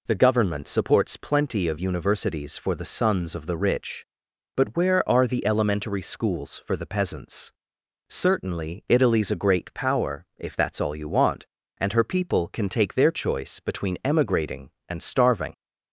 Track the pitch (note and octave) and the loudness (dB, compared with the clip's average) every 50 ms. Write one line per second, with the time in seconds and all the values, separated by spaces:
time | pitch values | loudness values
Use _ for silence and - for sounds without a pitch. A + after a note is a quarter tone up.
0 | _ - A2 F#2 C3 B2+ A#2+ B2 A2 F2+ D#2+ C#2+ C#2+ - - A2 G2+ - A2+ G2+ | _ -2 2 4 4 4 6 4 2 2 0 -4 -4 -2 0 0 2 4 2 2
1 | F#2+ - - - - - D3 D3 D3 C#3 - G#2 F2+ E2 D#2 D2+ F2 F#2 F2+ F2 | 2 0 -4 -6 -2 0 0 0 2 0 -2 -2 0 0 -2 -2 -2 -2 -2 0
2 | D#2+ G2 G#2+ - - G2+ D#2+ D2+ C#2+ C#2+ - - - F#2+ F2+ D2+ - - - - | 0 0 0 2 0 -2 -2 -4 -4 -4 -4 -2 -2 -4 -4 -2 -2 -2 0 2
3 | A#2+ A2 G#2 F#2 F2 E2 - E2 D2 E2 F2 D#2+ G2 G2 E2 B1+ - - - - | 2 2 2 0 0 -2 -4 0 0 0 0 2 2 0 0 0 -4 -8 -12 -12
4 | - _ _ _ _ _ _ _ _ _ _ - C3+ - - E3+ F3+ F#3 F#3 F#3 | -16 _ _ _ _ _ _ _ _ _ _ 0 0 0 0 0 0 2 2 2
5 | - - A#2 B2+ B2+ A2+ B2+ A#2+ - G#2+ G#2+ G#2+ G#2+ G#2 G#2 G#2 - A2 G2+ G2 | 2 4 4 4 4 2 0 0 0 0 2 2 2 2 0 0 -2 -2 -4 -2
6 | F2+ - - - - G#2+ F2+ D#2 C#2+ - - - _ - G2 D#2+ E2+ - - G2+ | -2 -4 -4 0 0 0 0 -2 -4 -8 -8 -10 _ -4 -4 -4 -4 -4 -2 0
7 | G2+ F#2+ F2 C#2 A1 - - - - - _ _ _ _ _ _ _ _ _ _ | 0 0 -2 -6 -8 -8 -8 -8 -8 -10 _ _ _ _ _ _ _ _ _ _
8 | _ _ - - - - - - - F#2+ F2 E2 D#2+ D#2+ F2 G2 _ - A#2+ B2 | _ _ -6 0 2 2 0 2 -2 -4 -4 -4 -4 -6 -8 -10 _ 2 4 4
9 | B2+ A#2+ A2+ A2+ G#2 - G#2 E2+ G2+ G2+ F#2+ F2+ - - _ - C3 C3 C#3 B2+ | 6 4 4 2 2 2 0 0 2 2 2 2 0 -8 _ -6 -2 -2 0 0
10 | F2+ C#2+ C#2+ C#2+ - _ _ _ - E2 - - D2+ D#2 - - F#2 D2+ D2+ D#2 | 0 -2 -4 -8 -12 _ _ _ -10 -8 -2 -2 -2 -2 0 -2 -2 -2 -2 -4
11 | D2+ D2+ F2 A#2+ C#3 G#2 C#2 - - _ _ _ _ _ _ _ - G2 G2+ A2+ | -6 -2 0 2 2 2 0 -4 -14 _ _ _ _ _ _ _ -4 0 0 0
12 | A2+ - - F#3 F3+ _ G#2+ F#2 E2+ E2+ - - G#2 F#2+ - A#2 G#2+ F2+ - B2+ | 0 0 -2 -2 -2 _ 0 0 0 -2 -4 -4 -4 -2 2 0 0 0 2 2
13 | C#3 D#3+ E3 - - G2+ D2 C2+ C2+ - - - _ - - - - F#2+ F2+ - | 2 2 2 0 -2 -2 -2 -2 -2 -4 -6 -4 _ -6 -6 -2 -2 -2 -2 -2
14 | - C3+ D#3+ D#3+ C3+ F#2+ F#2+ E2+ D#2 C#2+ C#2 C2+ C2+ C2+ _ _ _ _ F2+ E2 | -2 0 2 2 2 2 0 0 0 -2 -6 -10 -12 -18 _ _ _ _ -8 -6
15 | - - - C3+ B2 B2+ A#2 E2+ D#2 C2+ - _ _ _ _ _ _ _ | -6 -2 2 2 4 4 2 0 -4 -8 -8 _ _ _ _ _ _ _